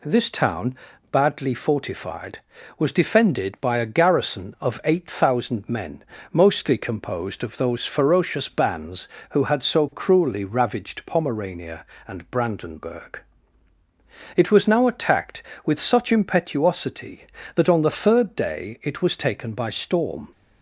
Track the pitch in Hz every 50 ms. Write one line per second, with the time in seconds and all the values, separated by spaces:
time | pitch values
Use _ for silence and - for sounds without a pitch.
0 | - 147 156 240 - - - - 143 107 85 82 95 127 127 - - - - _
1 | _ _ - 135 139 151 143 - 135 135 120 - - - 147 143 - - 95 -
2 | - 90 80 85 87 98 - - _ _ _ - - - - _ 156 135 - -
3 | - - - 220 233 196 131 - 95 98 - _ - 123 120 120 117 113 110 165
4 | 165 185 180 139 - - - 104 90 107 - _ - 127 107 - - 160 160 180
5 | _ - - - 170 139 127 123 120 - 123 104 101 - 120 113 95 78 73 -
6 | - _ - - - - - 156 185 202 196 - - - 135 - - - 113 104
7 | - - 98 85 87 101 - - - 110 - - 135 123 120 117 - - - -
8 | 139 143 170 185 170 - - 147 135 - _ - 139 110 90 80 78 82 92 90
9 | - - - - - _ - 143 131 110 147 139 - - - 160 151 139 - -
10 | - - 190 185 170 135 98 104 98 95 107 123 123 117 - 107 101 - - -
11 | - - - 165 160 139 117 107 101 95 90 85 87 82 82 82 - _ - -
12 | - - 98 87 - _ - 123 120 117 107 92 - 82 80 78 - 82 82 82
13 | - - - - _ _ _ _ _ _ _ _ _ _ _ _ _ _ _ _
14 | _ _ - - - - - - 175 - 214 202 - 214 214 240 254 247 - -
15 | - - 143 90 - - - - - - - - _ 156 151 - - - - 240
16 | 240 - 226 220 202 - - 180 170 - - 143 147 180 - - - 123 - -
17 | - - - - - _ - - - - - - 165 - 175 160 151 151 - -
18 | - 202 226 240 240 185 - - 110 85 78 78 85 101 117 - - 147 - -
19 | 180 175 - - - 131 101 - - 117 107 113 120 110 - - - _ - 175
20 | 156 98 71 78 - - _ _ _ _ _ _